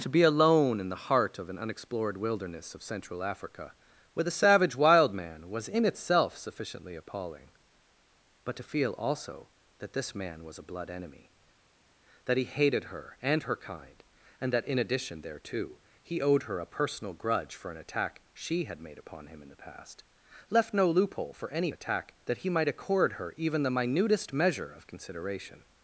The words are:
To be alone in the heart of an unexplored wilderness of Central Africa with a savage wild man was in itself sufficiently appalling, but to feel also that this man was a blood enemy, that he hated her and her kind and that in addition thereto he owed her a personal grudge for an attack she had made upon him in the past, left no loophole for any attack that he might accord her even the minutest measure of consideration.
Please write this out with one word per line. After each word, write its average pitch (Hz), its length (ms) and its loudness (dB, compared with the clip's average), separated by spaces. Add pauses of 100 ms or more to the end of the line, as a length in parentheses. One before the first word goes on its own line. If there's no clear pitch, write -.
To 143 80 -6
be 160 140 6
alone 151 560 8
in 95 100 -4
the 92 220 -4
heart 123 260 4
of 90 100 -8
an 92 120 -8
unexplored 110 580 -4
wilderness 95 560 -4
of - 80 -14
Central 90 420 -8
Africa 92 500 -8 (420)
with 165 120 0
a 170 100 -4
savage 196 380 6
wild 151 380 8
man 85 340 -8
was 110 220 -6
in 226 160 2
itself 170 500 2
sufficiently 90 600 -10
appalling, 80 560 -10 (920)
but 127 120 -6
to - 80 -12
feel 135 300 -2
also 113 560 -6 (280)
that 104 160 -12
this - 220 -4
man 87 280 -6
was 80 140 -12
a 85 60 -14
blood 87 260 -8
enemy, 90 400 -10 (960)
that 123 100 2
he 127 80 0
hated 131 400 0
her 76 380 -14
and 147 220 0
her 131 120 -4
kind - 480 -14 (380)
and 127 100 0
that 120 160 0
in 131 100 0
addition 101 440 -2
thereto 78 560 -8 (240)
he 170 180 -6
owed 143 220 4
her 92 180 -6
a 85 60 -8
personal 120 480 -6
grudge 95 420 -2
for - 140 -10
an 82 80 -12
attack 95 420 -6 (140)
she 170 300 -4
had 95 140 -8
made 78 200 -14
upon 76 300 -14
him 78 120 -16
in 71 80 -18
the 69 80 -20
past, - 480 -18 (460)
left 220 240 2
no 190 160 4
loophole 165 420 2
for - 180 -10
any 160 200 -2
attack 101 420 -6 (140)
that 123 200 -2
he - 20 0
might 165 200 2
accord 175 440 2
her 87 220 -8
even 156 280 0
the 127 180 2
minutest 180 500 2
measure 139 400 0
of - 160 -20
consideration. 90 800 -8 (180)